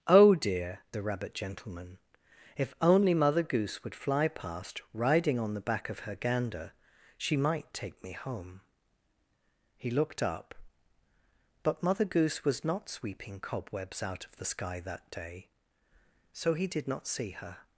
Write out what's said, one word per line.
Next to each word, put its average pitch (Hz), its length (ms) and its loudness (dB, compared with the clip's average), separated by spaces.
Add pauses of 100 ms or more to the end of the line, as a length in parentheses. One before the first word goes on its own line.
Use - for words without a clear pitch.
"Oh, 202 260 12
dear!" 90 460 0 (120)
the 104 120 -4
rabbit 98 300 -4
gentleman, 92 680 -10 (580)
"if 135 240 -2
only 185 340 6
Mother 151 280 4
Goose 113 400 -2
would 113 120 -8
fly 143 320 0
past, 90 540 -8 (120)
riding 131 460 2
on 107 160 -2
the 104 60 -4
back 110 280 -4
of 107 120 -8
her 104 160 -10
gander, 120 560 -4 (440)
she - 200 -2
might 147 360 -2
take - 300 -10
me 92 80 -12
home." 95 520 -10 (1120)
He 120 140 -6
looked 143 320 0
up, 90 320 -4 (1080)
but 156 200 -2
Mother 190 220 0
Goose 160 380 0
was 135 220 0
not 170 240 -4
sweeping 98 500 -10
cobwebs 95 640 -8
out 95 220 -6
of - 120 -20
the 92 80 -10
sky 90 360 -6
that 90 280 -10
day, 87 400 -12 (840)
so 165 200 -2
he 175 140 -2
did 147 220 -4
not 135 200 -6
see 110 240 -6
her. 90 280 -14 (180)